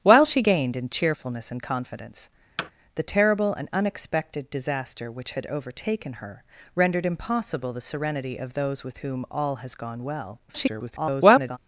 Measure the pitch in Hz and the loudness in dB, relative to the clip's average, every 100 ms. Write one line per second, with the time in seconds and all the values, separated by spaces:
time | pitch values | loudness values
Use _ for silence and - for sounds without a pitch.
0 | 190 240 302 269 214 175 127 123 123 - | 10 10 8 4 4 4 2 -2 -4 0
1 | 165 151 127 120 - 123 - 123 123 - | 0 0 -6 -8 -8 -10 -4 -6 -6 -12
2 | 113 - - _ _ - - _ _ - | -12 -12 -14 _ _ -10 -10 _ _ -4
3 | 151 202 208 208 208 - 180 190 202 - | 0 4 4 4 0 -2 -4 -2 -2 -2
4 | - 160 156 147 131 139 139 135 127 - | -2 -2 -2 -10 -6 -6 -4 -4 -4 -8
5 | 120 120 123 135 - 147 127 - - 220 | -8 -8 -8 -8 -6 -8 -6 -4 -2 -2
6 | 147 120 104 98 _ - - - 180 175 | -4 -10 -12 -14 _ -20 -8 0 2 2
7 | 175 170 - 233 - 147 123 120 - 147 | 0 -4 -2 -2 -2 -4 -4 -4 -6 -4
8 | 151 147 131 123 127 143 139 139 135 - | -2 -2 -6 -6 -6 -2 -2 -4 -8 -8
9 | 143 131 - 143 147 127 123 - 117 117 | -6 -6 -6 -4 -4 -4 -8 -8 -8 -8
10 | 127 151 95 110 _ - - 110 117 - | -6 -6 -8 -12 _ -2 -2 -2 -8 -4
11 | 156 135 180 233 127 127 | -2 6 8 8 4 -8